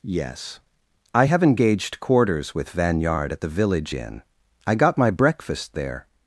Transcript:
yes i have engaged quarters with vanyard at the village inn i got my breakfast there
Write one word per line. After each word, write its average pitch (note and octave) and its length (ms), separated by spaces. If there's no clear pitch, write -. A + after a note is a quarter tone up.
yes D2 560
i B2 120
have E3+ 180
engaged A2+ 580
quarters G2 540
with - 160
vanyard D#2+ 600
at D2 100
the F2 60
village E2 480
inn A1 280
i G#2+ 80
got D3 240
my B2 120
breakfast A2+ 640
there C2+ 340